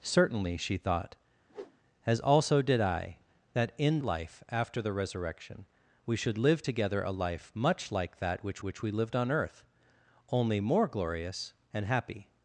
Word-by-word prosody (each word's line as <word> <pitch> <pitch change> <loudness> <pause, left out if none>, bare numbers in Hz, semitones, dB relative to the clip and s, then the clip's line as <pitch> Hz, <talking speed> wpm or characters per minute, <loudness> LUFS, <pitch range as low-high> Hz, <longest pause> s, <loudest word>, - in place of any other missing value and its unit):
Certainly, 110 - +3
she 95 +4 -1
thought, 85 -2 -2 0.9
as 115 0 +3
also 145 +2 +6
did 130 -3 +4
I, 90 -5 -1 0.4
that 120 -1 +1
in 150 +1 +3
life, 80 - -4
after 120 +1 -2
the 105 -1 -2
resurrection, 90 -4 -6 0.4
we 115 - 0
should 110 0 -1
live 150 +6 +5
together 105 -8 0
a 95 - -2
life 85 -3 -4
much 155 +5 +1
like 90 -3 -3
that 90 +3 -2
which 100 +2 -7
which 95 +3 -7
we 110 - -1
lived 115 +3 -2
on 125 +1 +2
earth, 155 - -1 0.7
only 115 -4 +3
more 185 - +3
glorious 85 -2 -4 0.2
and 105 -1 -3
happy. 110 -3 -2
110 Hz, 160 wpm, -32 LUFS, 95-125 Hz, 0.9 s, also